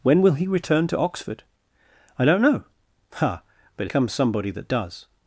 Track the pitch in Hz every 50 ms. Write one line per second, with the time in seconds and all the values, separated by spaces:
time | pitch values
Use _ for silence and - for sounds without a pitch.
0 | _ 127 147 180 190 196 147 139 180 190 190 180 - - 156 156 170 165 - -
1 | 151 175 - - - - 110 - _ _ _ _ _ _ _ _ _ _ _ _
2 | _ _ _ - 127 139 175 202 233 294 277 - - _ _ _ _ _ _ _
3 | _ _ - - 165 123 90 85 _ _ _ _ _ _ _ - 98 90 - 139
4 | 127 110 - - 135 120 104 107 98 101 87 98 - _ 131 120 98 87 - -
5 | - _ _ _ _